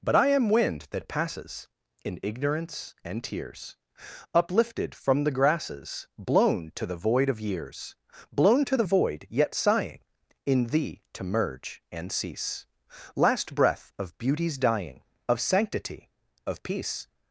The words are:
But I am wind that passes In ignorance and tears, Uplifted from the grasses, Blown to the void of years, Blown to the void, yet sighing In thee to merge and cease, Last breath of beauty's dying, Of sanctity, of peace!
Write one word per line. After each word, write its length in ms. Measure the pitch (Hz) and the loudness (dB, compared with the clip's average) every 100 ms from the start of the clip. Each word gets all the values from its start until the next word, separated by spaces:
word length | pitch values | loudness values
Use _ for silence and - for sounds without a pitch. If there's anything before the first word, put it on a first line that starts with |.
But 120 | 104 | 4
I 140 | 147 277 | 4 4
am 200 | 277 220 | 2 4
wind 380 | 220 165 85 - | 2 2 -2 -6
that 180 | 98 - | -8 -4
passes 600 | 147 165 - - - - _ _ _ | -4 -4 -6 -12 -16 -18 _ _ _
In 160 | 110 90 | -8 -4
ignorance 720 | 104 117 143 151 165 - - _ | -6 -2 -2 -2 -6 -12 -14 _
and 200 | 82 104 | -8 -8
tears, 540 | - 95 64 - - - _ _ - - - | -6 -6 -8 -12 -18 -20 _ _ -18 -18 0
Uplifted 640 | 170 - 190 226 - 82 | 0 4 2 2 -2 -4
from 300 | - - 139 | -2 2 4
the 60 | 147 | 2
grasses, 760 | 127 139 165 - 71 - - - - | 4 2 2 -4 -10 -10 -12 -14 -10
Blown 540 | 98 156 226 107 80 | 2 4 4 2 -4
to 140 | - 87 | -6 -4
the 80 | |
void 340 | 87 107 123 135 | -2 0 2 0
of 100 | 110 | -2
years, 560 | 107 92 69 - - - _ - - | -4 -4 -6 -12 -16 -18 _ -20 -6
Blown 340 | 113 170 262 | 4 6 6
to 120 | 285 | 4
the 100 | 262 | 0
void, 440 | 185 190 101 76 - | 2 2 2 -2 -4
yet 240 | 117 147 | 0 2
sighing 460 | - 202 220 98 - _ _ _ _ | 2 2 2 -2 -10 _ _ _ _
In 220 | - 131 120 | 0 2 2
thee 340 | 151 113 - _ | 0 -2 -8 _
to 100 | - | -8
merge 580 | 92 107 87 67 - - _ | -2 0 0 -4 -12 -16 _
and 220 | 85 85 | -10 -6
cease, 540 | - 92 76 - - - _ _ - - | -6 -6 -8 -8 -10 -14 _ _ -20 -10
Last 400 | - 175 254 - | 2 2 2 -4
breath 400 | 143 123 80 - - | 4 4 4 -12 -8
of 220 | 95 _ | -8 _
beauty's 400 | 120 147 170 139 | -2 0 -2 2
dying, 420 | 123 110 82 65 _ _ - | 2 2 -4 -12 _ _ -2
Of 120 | 120 | 0
sanctity, 720 | - 185 220 101 - 78 _ _ _ _ | 2 0 2 -4 -6 -12 _ _ _ _
of 180 | - 90 | -6 -6
peace! 440 | - 190 127 - - _ _ | -4 -6 -6 -10 -12 _ _